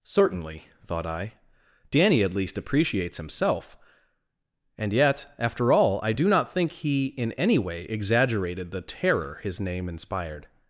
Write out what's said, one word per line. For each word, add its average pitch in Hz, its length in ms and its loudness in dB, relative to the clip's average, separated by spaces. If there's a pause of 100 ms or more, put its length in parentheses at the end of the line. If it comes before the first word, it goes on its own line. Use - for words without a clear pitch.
Certainly, 85 600 0 (200)
thought 82 200 -4
I, 82 280 -6 (560)
Danny 156 340 4
at 92 100 0
least 95 240 -2
appreciates 101 600 -2
himself; - 600 -4 (1000)
and 104 160 -2
yet, 139 460 2
after 120 340 2
all, 135 300 4
I 110 100 0
do 127 180 2
not 180 240 2
think 175 200 0
he 139 340 0
in 117 260 -4
any 185 260 2
way 87 260 -2
exaggerated 101 880 0
the 92 100 -6
terror 87 600 -2
his 95 180 -4
name 90 280 -2
inspired. 82 600 -6 (220)